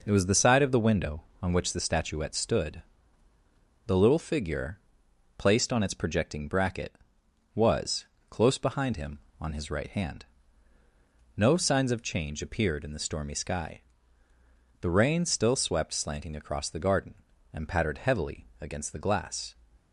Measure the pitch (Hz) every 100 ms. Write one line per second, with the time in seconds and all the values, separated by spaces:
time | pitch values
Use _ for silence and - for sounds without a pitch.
0 | - 101 90 98 123 131 139 127 113 104
1 | 76 76 - _ 90 90 82 90 - 92
2 | - 78 73 - - 113 80 80 - _
3 | _ _ _ _ _ _ _ _ - 92
4 | 107 156 - 160 85 71 64 - _ _
5 | _ _ _ - 101 113 - 120 95 -
6 | 87 82 78 73 76 95 92 - - _
7 | _ _ _ _ _ 104 113 73 - -
8 | - _ _ - 117 - 135 - 135 92
9 | 73 73 _ _ 80 76 73 73 - 104
10 | 85 - - _ _ _ _ _ _ _
11 | _ _ _ - 110 175 - 135 131 117
12 | - 92 73 73 - - 104 73 73 73
13 | - 80 71 73 - 90 80 - _ _
14 | _ _ _ _ _ _ _ _ 90 90
15 | 127 165 170 - 110 131 - 85 78 -
16 | - 73 82 76 - 71 - 82 92 95
17 | - - _ _ _ 80 80 87 80 71
18 | 131 120 71 - - - 76 71 - -
19 | 95 101 - - - - _ _ _